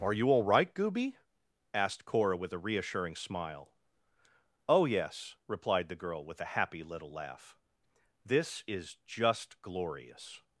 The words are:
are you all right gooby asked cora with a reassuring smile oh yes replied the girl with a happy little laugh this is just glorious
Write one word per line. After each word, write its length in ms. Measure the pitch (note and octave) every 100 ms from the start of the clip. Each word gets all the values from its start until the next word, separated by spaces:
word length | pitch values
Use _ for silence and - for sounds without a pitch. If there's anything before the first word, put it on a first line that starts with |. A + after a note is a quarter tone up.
are 120 | G2
you 180 | G#2 B2
all 100 | C3
right 320 | G2+ A2 F#3
gooby 440 | - G#3 G3+ C4 - _ _ _ _ _
asked 300 | G#2 G2 -
cora 300 | - A#2 G2+
with 160 | F2+ F2+
a 120 | F2+
reassuring 500 | G2 G#2 - G2 F2
smile 640 | D#2 - F#2 D#2+ D2 C#2 _ _ _ _ _ _ _ _ _ -
oh 180 | F3
yes 520 | D#3 G2 D#2 - - - -
replied 420 | G#2 A#2 F#2+ E2+
the 120 | E2+
girl 240 | F2+ D#2+
with 160 | D2+ E2
a 160 | E2+ -
happy 240 | F#2+ E2
little 300 | D#2+ E2 D2+
laugh 480 | D2+ C#2+ C2 - _ _ _ _ _ _ _
this 380 | G#2 C3+ E3 -
is 300 | - G2 E2 -
just 560 | - - A2+ A2 - -
glorious 800 | G2+ F2+ E2+ C#2+ B1 - - - _ _